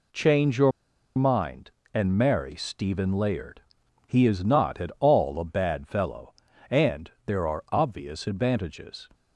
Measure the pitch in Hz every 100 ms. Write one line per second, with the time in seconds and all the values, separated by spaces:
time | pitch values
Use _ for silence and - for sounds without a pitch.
0 | _ - 160 147 147 123 135 - _ _
1 | _ 131 135 120 76 65 - _ _ 110
2 | 95 95 131 104 67 - - - 98 92
3 | 95 98 104 80 - - _ _ _ _
4 | _ 123 123 95 98 143 - - 87 -
5 | 139 135 69 73 85 98 90 73 71 104
6 | 87 58 - _ _ _ - 143 147 73
7 | 87 _ - 98 82 80 _ 110 151 95
8 | 71 78 - 95 127 120 85 - - -
9 | - _ _